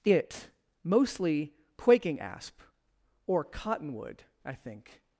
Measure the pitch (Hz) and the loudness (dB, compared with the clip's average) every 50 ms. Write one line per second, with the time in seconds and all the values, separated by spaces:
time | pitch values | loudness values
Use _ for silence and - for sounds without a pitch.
0 | _ 214 190 156 - - - - - - _ _ _ _ _ _ _ 165 190 247 | _ 4 4 4 2 -2 -10 -16 -16 -18 _ _ _ _ _ _ _ 2 4 4
1 | 277 - - - 185 165 156 147 151 147 _ _ _ _ _ - - 240 240 240 | 4 2 0 -2 0 0 0 0 -2 -6 _ _ _ _ _ 0 6 6 6 6
2 | - 175 147 120 98 95 - - - - _ - - _ _ _ _ _ _ _ | 4 -4 -4 -4 -6 -10 -12 -12 -14 -18 _ -20 -20 _ _ _ _ _ _ _
3 | _ _ _ _ _ - 185 170 143 - - - - 214 220 - 156 147 127 107 | _ _ _ _ _ 0 0 0 0 -2 -10 -10 -4 -4 -4 -4 -4 -8 -8 -8
4 | - 60 - - - _ _ _ _ - 131 - _ 120 107 104 _ - - _ | -10 -12 -14 -16 -20 _ _ _ _ -12 -12 -12 _ -16 -16 -16 _ -20 -20 _
5 | _ _ _ | _ _ _